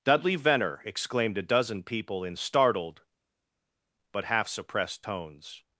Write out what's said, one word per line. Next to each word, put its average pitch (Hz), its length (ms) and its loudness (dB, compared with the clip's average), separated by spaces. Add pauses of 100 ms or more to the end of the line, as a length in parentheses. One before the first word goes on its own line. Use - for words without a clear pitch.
"Dudley 156 320 4
Venner," 131 480 2
exclaimed 113 540 -2
a 98 60 -4
dozen 113 400 0
people, 98 400 -6
in 90 120 -6
startled, 98 640 2 (1080)
but 101 140 -2
half 110 240 0
suppressed - 560 -4
tones. 85 600 -10 (160)